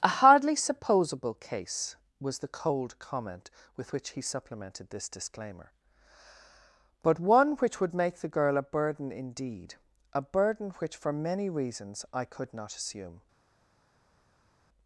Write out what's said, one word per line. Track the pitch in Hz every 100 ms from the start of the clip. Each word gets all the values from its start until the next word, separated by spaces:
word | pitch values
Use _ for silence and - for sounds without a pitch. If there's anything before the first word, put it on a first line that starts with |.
"A | 277
hardly | - 269 285 285
supposable | 294 - 277 - 196 165 135 120
case," | 110 - 110 87 - - - _ _
was | 135 127
the | 143
cold | - 165 139 123 -
comment | - 131 107 90 - - -
with | - 123
which | 139 -
he | -
supplemented | - 135 - 110 95 - 95
this | 101 -
disclaimer; | 95 - - 107 87 82 _ _ _ _ - - - - - - _ _ _
"but | 165 160
one | 180 240 285 294
which | 240 -
would | 185
make | 180 175 175
the | 160
girl | 160 143 139
a |
burden | 139 156 151 147 139
indeed; | 104 131 120 131 104 87 - _ _ _
a | 139
burden | 139 190 208 214 208 -
which | 160 -
for | 151
many | 147 160 190 202
reasons | 156 127 113 98 101 -
I | 131 135
could | - -
not | 113 104 -
assume." | - 107 90 85 _ _ _ _ _ _ _ _ _ _ _ _ _ _ _ _